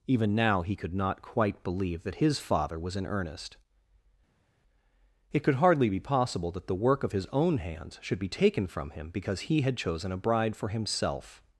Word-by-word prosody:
Even 110 Hz, -6 st, +3 dB
now 110 Hz, -4 st, +4 dB
he 100 Hz, +4 st, -3 dB
could 90 Hz, -, -8 dB
not 95 Hz, 0 st, -1 dB
quite 110 Hz, -4 st, -1 dB
believe 90 Hz, -2 st, -3 dB
that -, -, -6 dB
his 155 Hz, -3 st, +3 dB
father 80 Hz, +3 st, -1 dB
was 90 Hz, +3 st, -6 dB
in 95 Hz, -1 st, -3 dB
earnest. 90 Hz, -7 st, -6 dB, 1.7 s
It 150 Hz, -, +1 dB
could 150 Hz, -, +4 dB
hardly 140 Hz, -5 st, +6 dB
be 95 Hz, -1 st, -2 dB
possible 125 Hz, -10 st, 0 dB
that 90 Hz, -1 st, -10 dB
the 95 Hz, -, -1 dB
work 130 Hz, +8 st, +3 dB
of -, -, -2 dB
his 95 Hz, -3 st, -2 dB
own 150 Hz, +1 st, +2 dB
hands 80 Hz, -2 st, -10 dB
should -, -, -3 dB
be 100 Hz, -, -3 dB
taken 190 Hz, -, +2 dB
from 75 Hz, -3 st, -8 dB
him 80 Hz, 0 st, -12 dB
because 100 Hz, 0 st, -4 dB
he 155 Hz, +9 st, +2 dB
had 135 Hz, -2 st, 0 dB
chosen 85 Hz, -1 st, -3 dB
a 95 Hz, -, -4 dB
bride 110 Hz, +1 st, +1 dB
for 115 Hz, -, -4 dB
himself! 110 Hz, -1 st, -3 dB
100 Hz, 195 wpm, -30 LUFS, 90-125 Hz, 1.7 s, hardly